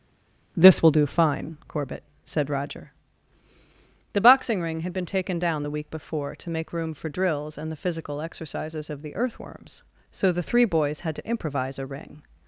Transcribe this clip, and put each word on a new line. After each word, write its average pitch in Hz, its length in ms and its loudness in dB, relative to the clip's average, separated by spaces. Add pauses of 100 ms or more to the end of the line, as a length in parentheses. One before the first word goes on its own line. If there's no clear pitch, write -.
(560)
"This 180 240 10
will 160 100 8
do 147 140 4
fine, 156 520 0 (100)
Corbett," 139 380 -6 (200)
said 147 240 -2
Roger. 143 440 -6 (1200)
The 202 80 2
boxing 226 400 6
ring 160 200 -2
had 175 120 -4
been 180 120 -2
taken 180 320 -2
down 160 280 0
the 147 80 -2
week 151 180 -4
before 147 460 -4
to - 140 -8
make 165 240 -4
room 165 200 -2
for 156 160 -8
drills 156 480 -2
and 156 140 -6
the 160 40 -4
physical 156 460 -8
exercises 156 640 -8
of 147 140 -8
the 151 140 -12
Earthworms, - 680 -6 (280)
so 185 200 2
the 170 120 -2
three 240 220 4
boys 156 340 0
had 165 160 -4
to - 120 -8
improvise 139 520 -2
a 135 80 -4
ring. 143 340 -10 (260)